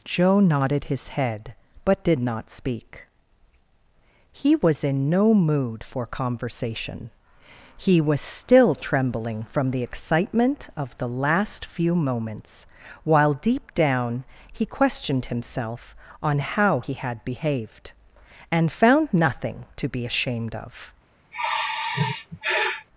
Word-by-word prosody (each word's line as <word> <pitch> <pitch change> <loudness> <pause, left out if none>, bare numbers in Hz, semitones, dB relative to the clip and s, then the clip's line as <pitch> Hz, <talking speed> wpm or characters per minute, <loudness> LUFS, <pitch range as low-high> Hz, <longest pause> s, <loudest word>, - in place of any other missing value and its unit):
Joe 185 +2 +3
nodded 145 -6 +2
his 140 -3 -2
head, 120 -4 -4 0.3
but 195 0 +2
did 165 -5 +2
not 120 -2 -4
speak. 125 -5 -7 1.2
He 290 +3 +3
was 160 - +2
in 135 0 0
no 200 +6 +5
mood 145 - +1
for 125 -2 -7
conversation. 120 -1 -5 0.7
He 185 -3 +4
was 150 -3 +2
still 250 -2 +6
trembling 115 -5 -3
from 130 +4 -2
the 130 -1 -3
excitement 225 - +1
of 140 -5 -8
the 125 - -5
last 150 - +1
few 170 -1 -1
moments, 120 -9 -2 0.4
while 150 -1 +5
deep 230 - -2
down 125 -6 0 0.3
he 225 - -3
questioned 170 - 0
himself 120 0 -2 0.3
on 150 -2 0
how 180 +3 +1
he 135 +3 -7
had 120 -4 -8
behaved, 130 -3 -5 0.6
and 165 -2 +2
found 270 +6 +5
nothing 130 - 0
to 145 - -3
be 125 -2 -6
ashamed 115 -1 -1
of. - - -14
140 Hz, 120 wpm, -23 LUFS, 120-170 Hz, 1.2 s, still